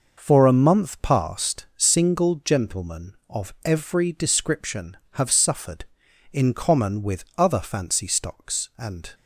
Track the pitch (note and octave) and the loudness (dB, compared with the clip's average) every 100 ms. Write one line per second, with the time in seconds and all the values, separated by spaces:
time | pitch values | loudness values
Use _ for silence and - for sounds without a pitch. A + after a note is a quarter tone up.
0 | _ _ - C#3+ C3 B2+ C#3+ G3+ E3+ - | _ _ 4 6 8 6 4 4 0 -8
1 | - B2+ D#2+ - - - - - - E3+ | 0 0 0 -6 -8 -8 -14 -2 0 4
2 | F3 F3 F3 E3 - D3 A2 F#2+ F2 E2 | 2 2 0 0 0 0 0 -6 -10 -12
3 | F2 _ _ A2 G2 - D#3+ D#3+ - F3+ | -16 _ _ -8 -8 -6 0 0 0 -2
4 | F3 E3 D3+ - - D3+ - A2 E2+ F#2+ | -2 -2 -2 -2 -2 -6 -6 -10 -12 -18
5 | _ - C3 - - - - E2 - _ | _ -4 0 2 0 -2 -10 -14 -16 _
6 | _ _ - C#3 C3 A#2 - D3+ G2+ G#2 | _ _ -10 0 0 0 2 2 2 -2
7 | G2+ F#2 - - F#3 A#2+ - G2 F2 - | -4 -6 -8 0 0 0 -4 -10 -4 -6
8 | F#2 - F#2+ - - - - - A2+ F2 | -2 -6 -6 -14 -10 -8 -8 -12 -12 -12
9 | - - | -14 -20